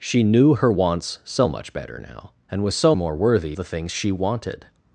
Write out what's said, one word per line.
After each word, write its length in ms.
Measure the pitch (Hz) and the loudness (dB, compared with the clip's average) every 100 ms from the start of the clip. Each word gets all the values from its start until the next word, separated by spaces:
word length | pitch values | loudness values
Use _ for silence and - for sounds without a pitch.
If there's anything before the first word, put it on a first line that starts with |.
She 200 | - 123 | 0 2
knew 320 | 107 117 147 | 4 6 6
her 160 | 131 123 | 4 2
wants 480 | 92 90 87 - - | 2 0 -2 -6 -14
so 240 | - - 104 | -8 0 0
much 260 | 60 - | -2 -10
better 260 | - 60 58 | -12 -12 -16
now, 320 | 53 57 - _ _ | -16 -18 -20 _ _
and 140 | 98 | -4
was 100 | 101 | -4
so 220 | - 160 | 2 4
more 180 | 95 85 | 4 0
worthy 440 | 76 110 110 80 | 0 2 2 0
the 100 | 76 | -8
things 280 | 90 85 85 | -8 -6 -6
she 200 | - 104 | -4 -4
wanted! 540 | 92 95 117 95 - - _ _ | -2 -2 -4 -8 -12 -18 _ _